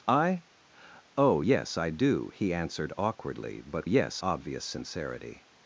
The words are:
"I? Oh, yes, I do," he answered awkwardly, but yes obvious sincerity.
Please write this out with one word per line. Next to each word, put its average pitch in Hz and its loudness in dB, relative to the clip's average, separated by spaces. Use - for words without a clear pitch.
"I? 170 4
Oh, 110 6
yes, 87 2
I 82 0
do," 80 2
he 95 0
answered 80 -4
awkwardly, 60 -4
but 80 -4
yes 92 0
obvious 69 -4
sincerity. 62 -10